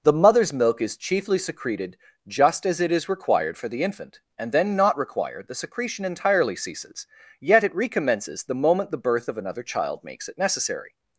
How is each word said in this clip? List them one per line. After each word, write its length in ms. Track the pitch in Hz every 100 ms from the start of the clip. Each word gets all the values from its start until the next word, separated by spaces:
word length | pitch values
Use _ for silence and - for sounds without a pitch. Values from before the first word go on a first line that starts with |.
The 100 | 151
mother's 380 | 151 196 226 196
milk 300 | 135 117 113
is 160 | 110 -
chiefly 400 | - 190 196 190
secreted 580 | - - 127 101 92 - - _ -
just 400 | 104 143 - 190
as 140 | 160
it 100 | 175
is 200 | 170 -
required 480 | 185 - 92 80 82
for 100 | 117
the 160 | 120
infant, 380 | 185 202 - - _ -
and 140 | 113
then 220 | 143 202
not 220 | 196 196 135
required 520 | 131 - 69 65 -
the 60 |
secretion 520 | 131 165 - 240 - 190
entirely 500 | 175 196 190 123 -
ceases; 500 | - 80 - - - _ - _
yet 260 | 135 220
it 120 | 202 170
recommences 680 | 233 202 139 107 - -
the 100 | -
moment 380 | 127 151 185 202
the 60 | 156
birth 300 | 123 117 -
of 80 | 110
another 260 | 95 113
child 400 | - - 73 73
makes 280 | 80 65 -
it 80 | -
necessary. 560 | 190 165 - - - _ _